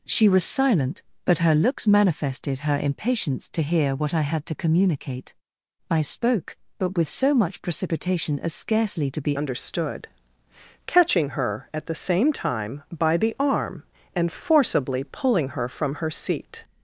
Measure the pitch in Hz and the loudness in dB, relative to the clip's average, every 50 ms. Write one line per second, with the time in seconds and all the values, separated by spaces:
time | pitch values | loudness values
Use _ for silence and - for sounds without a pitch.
0 | _ - - - 214 208 185 190 - - - - 269 269 220 156 131 127 165 - | _ -2 0 4 4 6 6 4 2 2 2 2 2 2 2 2 0 -2 -4 -8
1 | _ - - - _ - 175 - 165 165 156 151 165 240 - - - 214 202 208 | _ -20 -20 -6 _ 0 2 4 4 4 4 4 4 2 0 0 2 4 4 6
2 | 208 185 156 - 151 135 131 - - 139 135 131 147 147 147 143 151 143 143 - | 4 2 2 0 -2 -4 -4 -4 -4 -4 -4 -2 0 -2 0 0 0 -2 -2 -2
3 | - 233 254 - - 147 131 - - - - - 151 143 175 165 147 139 135 135 | -2 -2 0 0 0 -2 -2 -2 -4 -4 -4 -4 -2 0 2 2 2 0 0 -2
4 | 151 147 175 160 147 143 165 156 - - - - - 160 160 175 196 185 151 - | -2 -2 0 0 0 0 -2 -4 -4 -6 -8 -2 0 2 2 4 4 2 0 -2
5 | - 139 127 123 - - _ _ _ _ _ _ _ _ _ _ _ _ 165 160 | -4 -8 -8 -8 -8 -12 _ _ _ _ _ _ _ _ _ _ _ _ 0 0
6 | 147 - - - - 240 254 180 - - - _ - - _ _ 175 180 185 170 | 0 -2 -2 -2 0 0 0 0 -4 -8 -18 _ -20 -20 _ _ -4 -2 0 0
7 | 165 - - - 262 277 294 254 196 180 - - - 180 165 - - - 165 151 | 0 0 0 2 2 4 4 4 2 0 -2 -6 -4 -4 -2 -2 -2 -2 -4 -4
8 | - 180 185 170 - - 147 - - 165 - - - - 214 220 226 208 - 170 | -2 -2 -2 -2 0 -2 -2 -2 -2 -2 -2 -4 -2 0 0 0 0 0 -2 -2
9 | 147 139 - 151 143 147 143 147 151 139 123 - - - - 175 165 139 113 - | -2 -2 -2 -2 -2 -2 -2 0 -2 -4 -4 -6 -6 -4 -2 -2 -2 -2 -4 -8
10 | - - _ _ _ _ _ _ _ _ _ - - - - _ _ - - 349 | -10 -14 _ _ _ _ _ _ _ _ _ -20 -20 -20 -20 _ _ 2 4 4
11 | 339 - - 175 147 135 113 156 131 110 101 117 - _ - 156 - - 160 - | 4 4 2 0 0 0 -2 -2 -2 -2 -2 -4 -8 _ -8 -8 -6 -4 -6 -4
12 | - - 175 180 240 311 277 - - 156 123 110 104 104 131 147 - _ 170 147 | -2 0 2 2 2 2 0 0 -2 -2 -2 -2 -4 -4 -6 -10 -10 _ -4 0
13 | 170 156 165 170 208 226 - - 285 294 226 147 120 92 - - - _ _ _ | 2 2 2 2 0 0 0 0 0 0 0 0 -2 -4 -8 -10 -16 _ _ _
14 | _ _ _ 180 170 170 - - - - 214 202 - - - 151 127 139 127 127 | _ _ _ -2 -2 -2 -2 -8 0 4 4 4 4 4 0 0 0 0 -4 -4
15 | 139 - - - - 262 233 175 139 127 - 139 120 127 - - 156 139 147 - | -4 -6 -8 -2 0 2 2 2 0 0 -2 -4 -4 -4 -2 -4 -2 -2 -2 -2
16 | 165 160 - - - - 165 - - _ - - - _ _ _ | -4 -4 -4 -4 -2 -2 -4 -4 -4 _ -18 -20 -20 _ _ _